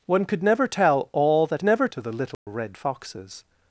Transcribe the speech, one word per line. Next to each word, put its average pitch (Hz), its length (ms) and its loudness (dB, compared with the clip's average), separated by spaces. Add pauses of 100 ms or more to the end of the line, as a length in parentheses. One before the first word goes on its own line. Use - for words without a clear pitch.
One 190 180 2
could 185 160 -4
never 220 260 2
tell 156 440 2
all 156 360 2
that 156 160 -4
never 226 300 2
to 123 100 -10
the 113 100 -6
little 117 380 -8
Red 104 260 -8
Foxes. - 680 -10 (260)